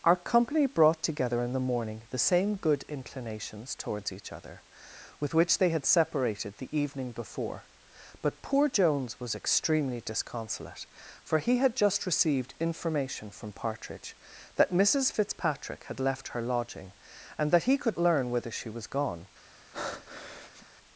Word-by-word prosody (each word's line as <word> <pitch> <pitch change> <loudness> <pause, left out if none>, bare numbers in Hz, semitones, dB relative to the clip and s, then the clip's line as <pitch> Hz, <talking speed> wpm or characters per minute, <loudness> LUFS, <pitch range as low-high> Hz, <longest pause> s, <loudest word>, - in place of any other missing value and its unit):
Our 170 +1 +7
company 235 - +3
brought 160 - +4
together 125 -6 0
in 120 +1 -3
the 130 - 0
morning 115 -3 -3
the 130 - -5
same 185 - +3
good 155 -6 +1
inclinations 120 -5 -7
towards 105 -1 -4
each 95 +2 -10
other, - - -13 0.6
with 145 +2 -3
which 170 +1 +5
they 185 - +5
had 160 -4 -1
separated 130 - +2
the 130 +3 -8
evening 140 -4 -2
before; 115 -3 -7 0.6
but - - -1
poor 280 +1 +3
Jones 145 - +1
was 120 -2 -3
extremely 140 -7 +1
disconsolate; 110 0 -5 0.4
for 160 - +1
he 245 +11 +2
had 255 -2 +3
just 205 -5 +2
received 140 -7 +2
information 160 -8 -2
from 105 +1 -11
Partridge, 115 +2 -7 0.4
that - - +4
Missus 205 +9 +4
Fitzpatrick 165 -8 -2
had - - -9
left 135 0 -1
her 120 - -4
lodging, 120 -6 -4 0.4
and 150 0 0
that 175 -1 +6
he 265 +3 +4
could 230 -9 -2
learn 165 -8 +3
whither 120 -1 -2
she 115 - -6
was 110 0 -8
gone. 115 -11 -3
140 Hz, 150 wpm, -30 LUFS, 120-170 Hz, 0.6 s, Our